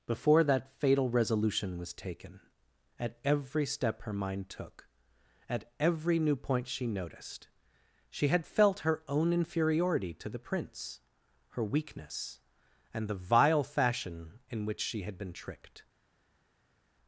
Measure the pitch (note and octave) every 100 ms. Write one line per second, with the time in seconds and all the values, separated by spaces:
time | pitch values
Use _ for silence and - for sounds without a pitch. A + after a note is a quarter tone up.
0 | - A2+ D3+ D#3 D3 C3 B2 _ C#3 C3+
1 | B2+ A#2+ A2+ A2 G#2+ - F#2+ F2 F2 -
2 | F#2+ E2+ E2 F#2+ _ _ _ _ _ _
3 | A#2+ - C#3+ D3 B2+ D#3 C#3 - A#2 -
4 | - G2+ G2 G2 F#2+ - E2+ - - _
5 | _ _ _ _ - A#2+ - _ D#3+ D#3+
6 | D#3+ E3+ D#3 C#3 - B2+ B2+ - A#2+ G2
7 | F2 - - - - _ _ _ _ _
8 | _ - C#3+ E3+ D#3+ - G#3 F#3 D#3+ D#3
9 | - C#3+ E3+ E3+ E3+ E3+ D#3 D#3 F3+ D3+
10 | F#2 E2 G#2+ A#2 - F#3+ F#2+ - - -
11 | _ _ _ _ _ - G#2+ C#3 D#3 -
12 | D#3 - - - _ _ _ _ _ A2+
13 | G#2+ G2 F#2 A#2 C#3+ D#3 C3+ - B2 A#2+
14 | F#2 E2 D#2+ G2 _ A2+ G#2 G#2 - A2
15 | F#2 F#2 F#2+ E2 - E2 - - _ _
16 | _ _ _ _ _ _ _ _ _ _